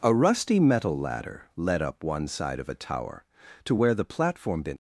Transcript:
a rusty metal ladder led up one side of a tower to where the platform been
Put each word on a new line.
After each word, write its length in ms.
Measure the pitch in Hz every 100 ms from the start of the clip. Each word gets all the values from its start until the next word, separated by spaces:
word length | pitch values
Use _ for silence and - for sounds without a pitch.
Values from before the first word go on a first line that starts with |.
a 120 | 120
rusty 440 | 113 175 240 - 208
metal 380 | 147 120 101 71
ladder 460 | 67 58 - - -
led 280 | - 90 87
up 200 | 73 -
one 240 | 80 76 73
side 320 | - 73 65
of 80 | 65
a 60 |
tower 500 | 64 - 67 58 - _ _ - -
to 100 | -
where 200 | 113 120
the 120 | 110 92
platform 560 | - 165 - 117 82
been 160 | 73 71 _